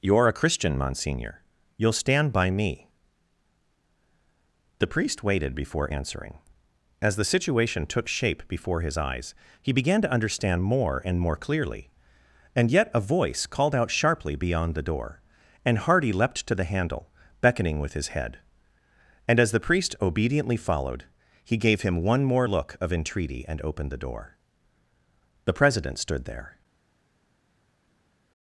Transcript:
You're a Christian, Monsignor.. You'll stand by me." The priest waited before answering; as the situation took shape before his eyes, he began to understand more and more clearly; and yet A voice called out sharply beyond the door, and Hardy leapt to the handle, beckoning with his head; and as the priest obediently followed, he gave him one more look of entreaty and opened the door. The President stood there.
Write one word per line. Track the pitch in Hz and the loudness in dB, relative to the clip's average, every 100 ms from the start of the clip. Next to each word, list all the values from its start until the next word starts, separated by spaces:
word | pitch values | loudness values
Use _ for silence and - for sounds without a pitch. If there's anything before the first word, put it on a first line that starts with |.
You're | 95 107 120 | 6 6 6
a | |
Christian, | - 165 - 90 67 | 4 0 2 0 0
Monsignor.. | 67 67 76 65 55 - _ _ _ - | -2 -4 -4 -4 -8 -14 _ _ _ 0
You'll | 113 | 0
stand | 110 - 139 151 | 2 2 2 2
by | 107 92 | 2 2
me." | 95 104 - _ _ _ _ _ _ _ _ _ _ _ _ _ _ _ _ _ _ _ _ | 2 -2 -4 _ _ _ _ _ _ _ _ _ _ _ _ _ _ _ _ _ _ _ _
The | - | -2
priest | - 202 - | -2 -2 -2
waited | 104 98 69 | -2 0 -2
before | 65 71 78 73 | -6 -6 -4 -4
answering; | 71 - - - - _ _ _ _ _ _ | -4 -6 -10 -14 -18 _ _ _ _ _ _
as | 107 101 | -2 0
the | |
situation | 101 - - 123 117 90 | 0 0 0 0 0 -2
took | 73 123 - | -2 -4 -4
shape | - 117 - - | -2 -2 -2 -6
before | 90 - 85 | -8 -4 -2
his | 82 80 | -2 -4
eyes, | 69 62 - - - - | -4 -6 -10 -18 -20 -8
he | - | 0
began | 127 131 208 | 2 2 2
to | 185 | 2
understand | 120 107 - 101 87 | 0 0 0 0 2
more | 95 131 98 65 | 2 2 0 -2
and | 92 87 | -2 0
more | 85 | 0
clearly; | 76 - 156 127 53 - _ _ _ _ _ _ | -2 -2 -2 -2 -8 -14 _ _ _ _ _ _
and | - 117 | 2 4
yet | 160 226 | 4 2
A | 120 | 0
voice | 101 175 92 - | 0 0 0 -2
called | - - 147 | -6 0 0
out | 139 117 | 2 0
sharply | - 151 160 - 71 | 2 0 0 -4 -2
beyond | 90 85 82 | 0 0 0
the | 80 78 | -2 -4
door, | 76 55 - _ _ _ _ | -4 -6 -14 _ _ _ _
and | 123 113 | 0 2
Hardy | - 180 131 | 4 4 4
leapt | 95 123 - - | 2 0 -2 -4
to | |
the | 95 85 | -2 0
handle, | 95 85 67 - _ - _ | 0 -2 -4 -10 _ -20 _
beckoning | 123 120 87 76 | 2 4 0 0
with | 71 | -2
his | 76 - | -4 -6
head; | 76 60 - _ _ _ _ _ _ _ _ - | -6 -8 -10 _ _ _ _ _ _ _ _ 2
and | 120 | 4
as | 113 | 6
the | 110 - | 2 2
priest | 180 175 - | 0 0 -2
obediently | 95 85 117 147 123 | 0 2 2 0 0
followed, | 117 - 78 67 60 - _ _ _ | -2 0 -2 -2 -8 -14 _ _ _
he | - 113 | -4 2
gave | 113 104 | 4 4
him | 101 87 | 2 2
one | 90 127 | 2 2
more | 135 127 | 2 2
look | 123 92 - - | 2 0 -2 -6
of | 90 | -2
entreaty | 87 80 98 76 62 69 | -2 -2 -4 -6 -6 -8
and | 76 | -6
opened | 76 76 71 | -6 -4 -6
the | 65 | -6
door. | 65 57 - _ _ _ _ _ _ _ _ _ _ _ - | -8 -10 -14 _ _ _ _ _ _ _ _ _ _ _ -6
The | |
President | - 143 113 71 - | 4 4 4 -4 -8
stood | - 69 64 | -4 -4 -4
there. | 57 - - _ _ _ _ _ _ _ _ _ _ _ _ _ _ _ _ _ _ | -12 -14 -20 _ _ _ _ _ _ _ _ _ _ _ _ _ _ _ _ _ _